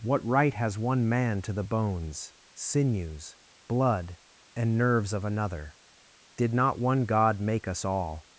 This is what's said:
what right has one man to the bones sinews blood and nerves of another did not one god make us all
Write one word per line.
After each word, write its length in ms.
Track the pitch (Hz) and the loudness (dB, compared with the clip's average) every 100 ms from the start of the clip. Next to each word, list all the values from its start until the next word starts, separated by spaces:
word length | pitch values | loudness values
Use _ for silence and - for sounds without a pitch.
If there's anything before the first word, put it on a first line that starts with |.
what 220 | 110 139 | 0 0
right 300 | 113 131 147 | 2 4 2
has 240 | 107 117 104 | 2 -4 -2
one 280 | 117 131 113 | 0 2 2
man 360 | 120 120 101 | 2 0 -2
to 100 | 92 | -2
the 100 | 101 | -4
bones 680 | 95 110 107 92 80 73 - - - | -2 0 0 -2 -6 -8 -14 -18 -20
sinews 800 | - - 143 139 104 82 76 - - - - - | -12 -4 0 2 0 -4 -10 -16 -20 -20 -20 -4
blood 480 | 120 131 101 87 87 _ _ - - | 2 2 0 -4 -12 _ _ -12 -2
and 220 | 113 113 | 0 2
nerves 340 | 123 117 104 | 4 2 0
of 140 | 104 104 | -4 -2
another 500 | 104 104 85 76 - - - - - - - | -2 -2 -4 -10 -16 -20 -20 -20 -20 -20 -2
did 160 | 117 | 0
not 260 | 120 131 - | 2 2 2
one 240 | 123 135 | 0 2
god 340 | 113 110 110 101 | 2 4 4 2
make 300 | 104 110 - | 0 0 -2
us 160 | 90 | -4
all 420 | 95 95 85 78 - | -2 -2 -4 -8 -12